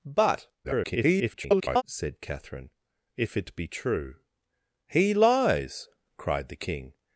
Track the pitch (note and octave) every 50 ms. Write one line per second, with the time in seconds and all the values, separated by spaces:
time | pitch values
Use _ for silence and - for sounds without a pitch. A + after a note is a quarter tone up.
0 | _ C#3+ C#3+ G#3 A3 G3 D#2 - - _ _ _ _ - C3+ A#2+ F#2+ - - G#2
1 | A2 D#3 F3+ G3 C3+ A2 - - - - G3+ F#3+ - B1+ - B3+ C4 - - -
2 | - D2 - _ - - D2 C#2 - - - C2+ C2 - _ _ _ _ _ _
3 | _ _ _ - A#2+ - - G#2 F2+ - _ - E2+ - - - - B2+ A2 E2
4 | C#2+ C2 C2+ _ _ _ _ _ _ _ _ _ _ _ _ _ _ _ - D#3
5 | F#3+ G#3 G#3 G#3 A3 A#3 B3+ C4+ C4 F#3+ F#2+ C#2+ C#2 C2 - - - _ _ _
6 | _ _ _ - - D#2+ D2 C#2+ C#2 C2+ D2 _ - - E2 C#2+ C2 C2 - _
7 | _ _ _